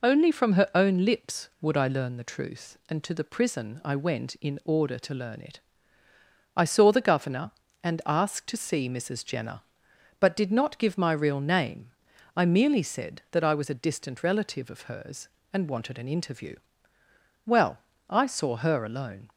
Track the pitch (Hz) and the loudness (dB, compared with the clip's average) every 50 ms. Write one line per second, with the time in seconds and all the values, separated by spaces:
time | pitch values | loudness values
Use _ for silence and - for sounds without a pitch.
0 | - 247 269 294 330 339 302 - 254 220 185 185 196 - - 175 196 196 190 180 | 4 6 6 6 6 4 4 4 2 4 6 4 4 4 4 4 4 4 4 4
1 | 185 226 240 - _ - - - - - _ _ - 156 143 143 135 131 135 135 | 2 2 0 -2 _ -12 -12 -12 -12 -16 _ _ -2 0 2 2 2 2 0 -2
2 | 131 123 123 120 120 - - - 139 - - - - - - _ _ - 160 156 | -4 -4 -8 -10 -12 -10 -8 -8 -8 -8 -8 -14 -16 -20 -20 _ _ -6 -6 -6
3 | - - 170 160 151 _ - - 240 233 - 135 113 104 113 147 - 139 143 139 | -4 -4 -6 -6 -6 _ 0 0 0 0 0 -6 -8 -8 -12 -10 -6 -4 -4 -2
4 | 143 175 147 117 123 131 - - - 147 139 143 _ - 156 156 151 135 123 127 | -2 -2 -2 -2 -4 -8 -10 -6 -6 -6 -6 -4 _ 0 0 2 2 0 -2 -8
5 | - - 143 127 123 117 110 - - - - - _ _ _ _ _ _ _ _ | -8 -10 -10 -8 -8 -10 -12 -14 -16 -18 -20 -20 _ _ _ _ _ _ _ _
6 | _ _ _ _ _ _ _ _ _ _ _ - 170 - - - 208 208 208 254 | _ _ _ _ _ _ _ _ _ _ _ 2 2 4 8 8 8 8 8 6
7 | - - 165 147 - 147 131 127 160 208 _ _ _ _ _ _ - 175 165 160 | 4 4 2 2 0 -6 -8 -6 -8 -10 _ _ _ _ _ _ -4 -4 -4 -2
8 | - 147 151 160 196 202 - - _ - - - - - 180 151 131 123 127 123 | -2 0 0 0 0 -2 -4 -10 _ -8 -8 -8 -4 -4 -2 -2 -2 -4 -6 -6
9 | - - 127 117 - - - 117 113 113 95 - _ _ _ _ _ _ _ _ | -6 -8 -10 -10 -8 -6 -6 -6 -6 -8 -12 -14 _ _ _ _ _ _ _ _
10 | _ _ _ _ 202 185 180 - 214 185 214 240 285 302 - _ 233 214 180 - | _ _ _ _ 2 4 4 2 0 2 2 2 2 0 -2 _ -2 0 0 2
11 | 180 165 160 147 151 147 143 139 139 151 180 185 143 - - - - 120 _ _ | 2 2 2 2 0 0 0 0 0 0 2 2 0 -2 -6 -12 -16 -20 _ _
12 | _ _ _ _ _ _ _ - 180 175 170 196 254 294 294 - 139 - - - | _ _ _ _ _ _ _ 2 4 6 6 6 6 4 4 2 0 -2 -8 -10
13 | 117 78 - - _ _ - 170 160 156 151 147 143 - 143 120 - 165 139 - | -10 -10 -12 -16 _ _ 0 2 2 2 2 0 -2 -4 -6 -2 -2 -4 -4 -4
14 | - 139 127 - - 175 196 214 202 - - 143 127 - 120 - - - 117 101 | -8 -12 -8 -4 -2 0 0 0 -2 -4 -6 -10 -10 -10 -14 -16 -12 -12 -12 -12
15 | - - 135 - - _ _ _ _ _ - 196 185 151 131 117 117 - 127 117 | -12 -14 -16 -16 -18 _ _ _ _ _ -4 -4 -2 -2 -4 -6 -6 -8 -10 -10
16 | 120 131 151 175 165 - 123 - - 73 - - _ _ _ _ _ _ _ _ | -6 -4 -4 -4 -4 -6 -10 -10 -10 -12 -12 -14 _ _ _ _ _ _ _ _
17 | _ _ _ _ _ _ _ _ _ 220 240 233 165 95 - - _ _ _ _ | _ _ _ _ _ _ _ _ _ 2 4 4 4 4 0 -10 _ _ _ _
18 | _ - - 220 277 247 - - 165 135 117 110 131 165 156 127 110 107 113 135 | _ -2 0 0 0 0 -2 -4 -2 -2 -2 0 0 0 0 0 -2 -4 -6 -8
19 | 139 113 95 101 110 107 _ | -8 -8 -10 -14 -18 -20 _